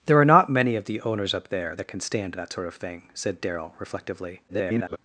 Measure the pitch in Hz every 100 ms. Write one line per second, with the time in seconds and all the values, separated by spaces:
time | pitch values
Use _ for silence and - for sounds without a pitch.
0 | - 147 147 170 175 131 127 110 101 110
1 | 117 110 98 95 - 95 85 82 - 98
2 | - 113 95 90 85 - 87 - 90 87
3 | - - 107 90 98 87 82 - 98 95
4 | - 92 90 92 _ 101 92 117 90 -